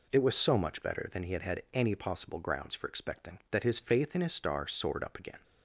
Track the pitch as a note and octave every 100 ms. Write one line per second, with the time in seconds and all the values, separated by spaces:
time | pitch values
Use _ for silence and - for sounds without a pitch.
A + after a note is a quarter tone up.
0 | _ C3+ B2+ - - A#2+ D#2+ - - -
1 | - - F2 F2+ F#2 F2+ - B2+ A#2 G2
2 | G2+ F2 - E2 - C#2+ - - - -
3 | - - - F2 _ G#2 A#2+ A2+ - A#2+
4 | D3 F3+ E3+ - D#2+ D2 D2 - D#2+ C#2+
5 | - - - - _ _